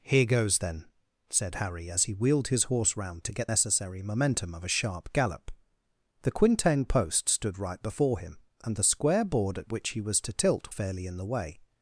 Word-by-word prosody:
'Here 135 -2 +4
goes 110 -6 +4
then,' 85 -2 -8 0.4
said - - +1
Harry 85 -4 -6
as 90 +1 +4
he 110 - -3
wheeled 130 +7 +1
his 125 -6 +3
horse 120 -5 +1
round 90 -5 -9
to - - -5
get 120 -2 -5
necessary 100 -4 +2
momentum 105 -4 -1
of 85 +1 -12
a - - -8
sharp 90 -6 -2
gallop. - - -1 0.7
The - - 0
quintain 180 - +3
post - - +1
stood 100 -4 +2
right 95 -2 -7
before 120 +3 -1
him, - - -15 0.2
and 110 - -5
the 105 - -5
square 165 - +5
board 105 - -2
at - - -10
which 115 -1 -4
he 110 - -6
was 105 -1 +2
to - - -8
tilt - - +1
fairly 95 -1 -6
in 90 0 -10
the 95 - -8
way. 125 +3 -6
105 Hz, 205 wpm, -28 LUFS, 95-125 Hz, 0.7 s, square